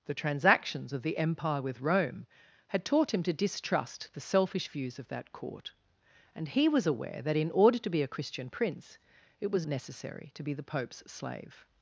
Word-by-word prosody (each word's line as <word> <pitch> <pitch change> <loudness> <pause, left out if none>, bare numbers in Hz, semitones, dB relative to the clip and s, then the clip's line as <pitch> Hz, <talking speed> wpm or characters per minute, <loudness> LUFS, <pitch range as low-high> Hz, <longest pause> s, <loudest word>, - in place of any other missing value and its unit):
The 145 - -4
transactions 145 -2 +3
of 140 - -4
the 160 - -2
empire 160 -2 0
with 130 -2 -6
Rome 175 +7 +1 0.4
had - - -1
taught 295 -3 +3
him 205 - +2
to 175 - +1
distrust 200 +5 -2
the - - -10
selfish 190 -1 +1
views 130 -5 -7
of 135 -4 -12
that - - -8
court; - - -11 0.6
and 160 - -7
he 275 - +4
was 280 - +3
aware 145 -7 -2
that 155 +1 0
in 155 +2 +1
order 225 +7 +8
to 230 -3 -5
be 165 -6 +1
a 140 - 0
Christian 130 -2 -7
prince, 235 - -4 0.4
it 205 0 -3
was 185 -5 0
necessary 140 +1 -8
to - - -11
be 145 -1 -4
the 150 +1 -9
pope's 135 -5 -6
slave. - - -11
155 Hz, 195 wpm, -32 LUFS, 140-195 Hz, 0.6 s, order